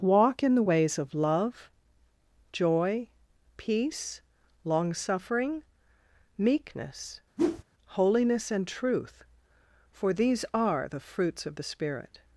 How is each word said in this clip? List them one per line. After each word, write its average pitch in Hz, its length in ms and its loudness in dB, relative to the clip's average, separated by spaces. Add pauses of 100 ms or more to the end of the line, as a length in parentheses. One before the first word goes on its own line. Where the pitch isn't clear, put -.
Walk 202 400 4
in 262 140 4
the 240 80 4
ways 165 360 4
of 143 160 -6
love, 156 560 0 (840)
joy, 180 560 0 (480)
peace, - 640 -4 (420)
long 165 300 0
suffering, 240 720 -4 (760)
meekness, 202 800 -2 (640)
holiness 233 680 2
and 190 120 0
truth, - 600 -4 (680)
for 190 220 -2
these 233 320 0 (100)
are 190 320 0
the 143 160 -8
fruits - 460 -4
of 151 100 -10
the 151 80 -10
Spirit." - 600 -8 (140)